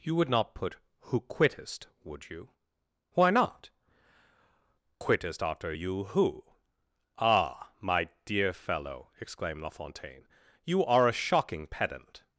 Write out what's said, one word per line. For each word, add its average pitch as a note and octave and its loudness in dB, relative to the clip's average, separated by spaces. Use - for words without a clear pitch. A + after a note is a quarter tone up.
"You D#3+ -4
would E3 2
not A#2 2
put - -6
'who - -2
quittest,' - -2
would D2 -12
you?" E2 -14
"Why F3+ 6
not?" G#3+ 0
"'Quittest,' - -2
after D#2+ -4
'you F#2 -4
who'?" G2+ -2
"Ah! G2 2
my F2 0
dear G2 0
fellow," C#2+ -8
exclaimed D#2+ -8
La D#2 -8
Fontaine, C#2+ -14
"you F3+ 0
are B2 6
a A#2 4
shocking E2 0
pedant!" - -6